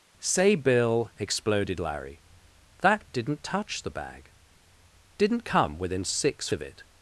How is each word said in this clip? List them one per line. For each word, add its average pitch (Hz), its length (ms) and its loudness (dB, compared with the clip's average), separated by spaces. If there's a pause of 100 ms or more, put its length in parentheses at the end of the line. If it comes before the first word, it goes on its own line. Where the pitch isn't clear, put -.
(180)
"Say, 202 360 4
'Bill,'" 120 640 2
exploded 101 600 0
"Larry," 73 420 -6 (600)
"that 208 300 2
didn't 131 320 -4
touch - 400 -6
the 92 80 -8
bag 67 400 -12 (880)
didn't 226 280 0
come 82 340 0
within 92 260 -2
six - 480 -2
of 82 100 -2
it." 69 220 -14 (180)